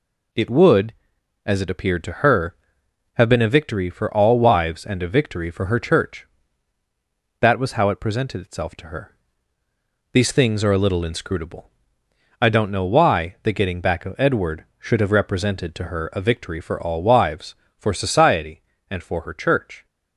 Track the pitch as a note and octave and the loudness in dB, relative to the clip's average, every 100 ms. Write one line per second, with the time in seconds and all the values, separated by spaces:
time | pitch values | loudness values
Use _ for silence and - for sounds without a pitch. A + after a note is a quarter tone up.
0 | _ _ _ - A2 B2 F#3 G#2 A2+ _ | _ _ _ -4 0 6 6 6 2 _
1 | _ _ _ _ - G2 F#2+ F2+ G2 F2+ | _ _ _ _ -4 -2 -2 -4 -2 -4
2 | - - D3 A2 E2+ _ _ _ _ _ | -6 0 2 2 -2 _ _ _ _ _
3 | _ - A#2 A#2+ A2 D3 - G#2 F2+ - | _ 0 2 4 4 2 0 -4 -4 -4
4 | G#2+ G#2+ G#2 A#2+ A#2+ F#2 E2 - - F#2+ | -4 2 4 6 4 4 0 -6 -8 -8
5 | F2 A#2+ - F2 E2+ - F#2+ A#2 - D#3+ | -2 -2 -2 -8 -8 -6 -4 -4 0 -2
6 | - - _ _ _ _ _ _ _ _ | -2 -12 _ _ _ _ _ _ _ _
7 | _ _ _ _ A2+ A2+ C3 - G2+ G2 | _ _ _ _ 2 2 -2 0 0 0
8 | A2+ G#2+ C3+ F#2+ - - D#2+ - D#2+ D#2+ | -4 -4 -6 -8 -12 -10 -10 -10 -14 -14
9 | - _ _ _ _ _ _ _ _ _ | -14 _ _ _ _ _ _ _ _ _
10 | _ B2+ A#2 - A#2+ G#2+ G#2 G2 G2+ F2+ | _ 2 2 2 2 2 2 2 2 0
11 | E2 E2 - F#2 E2 E2+ _ _ _ _ | -4 -8 -6 -6 -6 -14 _ _ _ _
12 | _ _ _ _ A#2 A2+ G#2 G2 F#2 B2 | _ _ _ _ 2 2 0 -4 0 4
13 | E3 G2 E2 _ - - F#2+ F2 F#2 E2+ | 4 2 -4 _ -4 -2 -2 0 -2 -2
14 | F#2+ F#2+ C#3 A#2+ E2+ D#2 _ _ - A2+ | -6 -2 0 0 -4 -6 _ _ -2 0
15 | G2+ G#2 - F#2+ G2+ F#2 E2+ - F2 E2+ | 2 2 0 -4 -4 -4 -8 -10 -8 -8
16 | D#2+ G2+ F#2+ B2 - E2 - G2 E2+ E2 | -8 -4 -2 -2 -6 -12 -8 -6 -4 -2
17 | F#2+ B2 F2 D#2 - _ _ _ G#2+ F#2 | 4 4 4 -4 -16 _ _ _ -6 -4
18 | G#2 - D#3+ F2+ D#2 D#2 _ _ _ F#2 | -2 2 4 2 -4 -16 _ _ _ -12
19 | - E2+ D#2 - - D3 _ - _ _ | -8 -8 -8 -8 -2 -2 _ -20 _ _
20 | _ | _